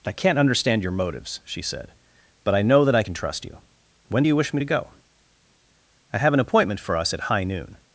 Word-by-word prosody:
"I - - -3
can't 190 -5 +1
understand 125 -5 +3
your 90 - -4
motives," 90 -2 -5
she - - -8
said. - - -7 0.5
"But 100 -1 +1
I 100 - +3
know 140 +6 +6
that 135 -3 +4
I 110 - +4
can 95 -4 -6
trust 85 - -6
you. - - -17 0.5
When 130 +6 +1
do 150 - +4
you 150 -1 +4
wish 155 -1 0
me 145 - -1
to 140 - -2
go?" - - -2 1.2
"I - - -2
have 150 0 +3
an 140 - +4
appointment 130 - +2
for 85 - -2
us 85 +3 0
at - - -7
high 95 -2 -1
noon." 95 -3 -8
115 Hz, 235 wpm, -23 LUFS, 95-145 Hz, 1.2 s, know